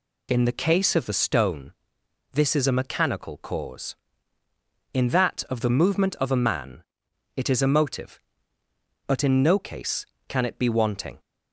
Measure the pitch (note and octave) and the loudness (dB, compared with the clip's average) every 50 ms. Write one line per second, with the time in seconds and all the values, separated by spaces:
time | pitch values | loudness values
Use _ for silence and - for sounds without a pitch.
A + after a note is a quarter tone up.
0 | _ _ _ _ _ - B2+ B2 B2 A#2+ A#2+ - - E3 E3 F#3 F#3+ - - E3+ | _ _ _ _ _ -2 2 2 2 2 0 -2 0 2 2 2 2 2 0 0
1 | B2+ - G2+ - - - - B2 G#2+ G2 E2 C#2+ C2+ C#2 - _ _ _ _ _ | 0 0 -4 -4 -2 0 2 2 2 2 0 -4 -10 -14 -18 _ _ _ _ _
2 | _ _ _ _ _ _ - C#3+ D3+ - - D3 B2 C3+ B2+ B2+ C3 _ - - | _ _ _ _ _ _ 0 0 0 2 0 0 0 2 0 0 -2 _ -2 -2
3 | E3 C#3+ G#2+ F2+ - - D2+ - - - F#2 E2 D2 C2 B1+ - - - - _ | -2 -2 -2 -4 -6 -10 -12 -12 -8 -6 -4 -4 -4 -6 -10 -12 -14 -14 -14 _
4 | _ _ _ _ _ _ _ _ _ _ _ _ _ _ _ _ _ _ - C3 | _ _ _ _ _ _ _ _ _ _ _ _ _ _ _ _ _ _ -2 0
5 | B2 A#2+ C3 F3+ F#3+ E3+ - - - - B2+ A#2 A#2+ A#2+ A#2+ C3 E3+ G3+ F#3+ G3+ | 0 2 2 2 0 0 -2 -6 -6 -6 -6 -2 0 0 2 4 2 2 2 0
6 | G3 F#3+ - - C3+ B2 C3 B2+ B2 A#2 F#2 D2 B1+ C2+ B1 D#2+ _ _ _ _ | 0 -2 0 -4 -2 0 0 0 2 0 -2 -2 -6 -10 -16 -18 _ _ _ _
7 | _ _ _ _ _ _ _ - B2+ - C3 A#2 C3+ C3+ C#3+ D3+ D#3 C3+ - - | _ _ _ _ _ _ _ -6 -2 0 0 2 2 2 4 2 2 0 -4 -12
8 | - - - _ _ _ _ _ _ _ _ _ _ _ _ _ _ _ _ _ | -12 -14 -18 _ _ _ _ _ _ _ _ _ _ _ _ _ _ _ _ _
9 | _ - C3+ - - C3+ C3 C3 C3 D#3 F#3 G3+ - - - C2 A#1+ - - - | _ -2 -2 0 2 2 4 4 4 4 2 2 0 -6 -12 -8 -8 -8 -8 -8
10 | - _ _ _ _ _ - C3 B2 A#2 - _ B2 A#2+ A2+ A2+ A2 G#2+ G2+ - | -10 _ _ _ _ _ -2 -2 -2 -2 -2 _ 0 2 4 2 2 2 0 -4
11 | - D2 A#1 - _ _ _ _ _ _ | -8 -10 -12 -14 _ _ _ _ _ _